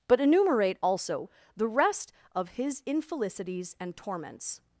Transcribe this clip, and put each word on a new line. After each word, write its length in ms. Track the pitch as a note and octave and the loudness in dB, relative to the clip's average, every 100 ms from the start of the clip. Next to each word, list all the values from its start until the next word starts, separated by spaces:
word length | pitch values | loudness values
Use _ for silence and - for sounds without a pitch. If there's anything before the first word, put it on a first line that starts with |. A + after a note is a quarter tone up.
| - | 4
But 140 | A#3+ | 4
enumerate 560 | C#4+ F4 G4 A#3+ F#3+ F#3 | 6 6 4 4 2 2
also 480 | F3+ F#3+ - C#3+ D#3+ _ _ | 0 0 -2 -6 -8 _ _
the 120 | - A3 | -4 -2
rest 440 | A3+ F#4 - - _ _ | 2 2 0 -12 _ _
of 140 | F3+ F3+ | -6 -6
his 320 | - C#4 C4+ | -4 -6 -4
infelicities 880 | - D4+ - D#4+ G3+ - F3+ F3+ F3+ - | -4 -4 -4 -4 -4 -4 -8 -8 -8 -10
and 160 | F3+ | -12
torments. 680 | - - F3+ C#3+ - - - _ _ | -10 -8 -8 -8 -12 -12 -14 _ _